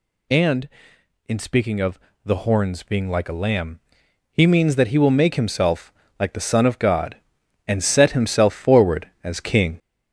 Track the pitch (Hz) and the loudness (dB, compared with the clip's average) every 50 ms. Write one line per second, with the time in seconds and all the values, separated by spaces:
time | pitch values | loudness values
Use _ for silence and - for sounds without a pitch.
0 | _ _ _ _ _ _ 127 151 175 165 135 127 131 - _ - - - _ _ | _ _ _ _ _ _ 0 2 2 2 0 -2 -6 -10 _ -20 -20 -20 _ _
1 | _ _ _ _ _ - 113 107 - - - 127 113 113 107 101 95 95 92 _ | _ _ _ _ _ -8 -8 -8 -6 -2 -2 -2 -2 -2 -4 -2 -4 -4 -4 _
2 | _ _ _ _ _ 101 101 92 - 113 113 107 101 92 90 90 - _ 107 98 | _ _ _ _ _ -4 -4 -2 0 0 2 2 0 -2 -4 -8 -8 _ -4 -4
3 | 95 92 87 87 87 - 82 82 95 107 110 95 85 80 82 - _ _ _ _ | -2 -2 -4 -4 -4 -6 -8 -6 -4 -2 -2 -2 -4 -8 -12 -16 _ _ _ _
4 | _ _ _ _ _ _ _ - 160 175 175 170 165 156 135 131 131 107 131 151 | _ _ _ _ _ _ _ 2 2 4 4 2 2 0 2 0 0 0 2 2
5 | 147 139 131 135 156 175 - - 117 101 - - 95 87 82 - - - _ _ | 2 2 4 2 0 0 0 -2 -4 -4 -2 0 0 0 0 -2 -8 -20 _ _
6 | _ _ _ _ 101 92 - 101 - - - 113 120 127 117 _ - 104 90 80 | _ _ _ _ -6 -6 -6 -8 -6 -2 0 2 2 2 0 _ 0 0 0 0
7 | 80 - - _ _ _ _ _ _ _ _ _ _ - 101 98 87 - - 139 | -4 -8 -12 _ _ _ _ _ _ _ _ _ _ -6 -4 -4 -2 -2 2 2
8 | 143 139 - 131 117 - - - 107 104 - - - - 131 123 104 87 80 78 | 2 2 2 -2 -4 -2 2 2 2 2 0 -2 2 4 6 6 6 4 0 -6
9 | - _ _ _ - 90 85 - _ - - 113 92 85 82 - _ _ _ _ | -8 _ _ _ -12 -10 -10 -10 _ -2 0 0 0 0 -4 -12 _ _ _ _
10 | _ _ | _ _